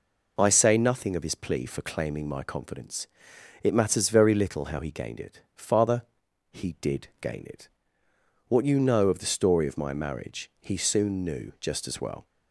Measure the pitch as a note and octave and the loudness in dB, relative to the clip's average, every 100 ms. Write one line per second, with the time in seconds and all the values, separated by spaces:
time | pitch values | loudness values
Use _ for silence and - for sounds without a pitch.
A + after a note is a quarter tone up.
0 | _ _ _ - G2+ - A2+ A2 A#2+ B2+ | _ _ _ 2 4 6 6 6 2 0
1 | G2+ F2+ D#2+ - - C#2 B1 - - - | -4 -4 -4 -8 -4 -4 -4 -8 -8 -4
2 | D#2 D2 D2 C#2 C2+ C#2 A#1+ - A1 - | -4 -4 -6 -8 -8 -10 -10 -14 -10 -12
3 | - _ - - - - G#2+ G#2+ G#2+ A#2 | -12 _ -20 -20 -20 -2 2 4 2 2
4 | G2 A2 G#2+ G#2 G2+ D2+ C#2+ D2 D#2 C#2+ | 4 6 6 4 0 -2 -6 -6 -6 -8
5 | A#1 A1+ G1+ - _ - - A2 A2+ A#2+ | -10 -10 -14 -16 _ -20 0 2 4 0
6 | - _ _ _ _ - F#2 D#2 D2 C#2 | -4 _ _ _ _ -8 -8 -4 -2 -2
7 | - _ C2 G#1 G1+ - - _ _ _ | -8 _ -8 -8 -14 -18 -20 _ _ _
8 | _ _ _ _ _ A#2+ C#3 C#3 C3 A2+ | _ _ _ _ _ 2 4 2 4 4
9 | G2 F2+ - - G2 E2+ D2 D2 C#2+ C#2+ | 4 2 -2 2 4 4 2 -2 -6 -4
10 | D2 B1 - - - _ - G2 - G#2+ | -6 -6 -10 -14 -16 _ -8 -4 0 0
11 | G#2 F#2+ F2 C2+ G#1 - - D2 - - | 0 -2 -4 -6 -10 -8 -6 -6 -8 -8
12 | A1+ G1+ _ _ _ | -8 -10 _ _ _